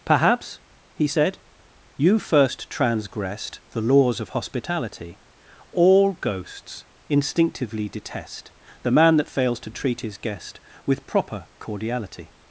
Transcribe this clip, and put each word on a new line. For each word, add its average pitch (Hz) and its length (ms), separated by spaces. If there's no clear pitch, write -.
"Perhaps," 160 540
he 151 140
said, 160 320
"you 180 220
first - 520
transgressed 107 880
The 113 100
laws 123 380
of 110 100
hospitality: 120 920
All 190 420
Ghosts - 720
instinctively 139 800
detest - 640
The 123 100
Man 160 260
that 147 120
fails 123 300
to - 100
treat 123 320
his 107 160
guest - 420
With 135 180
proper 107 400
cordiality. 107 760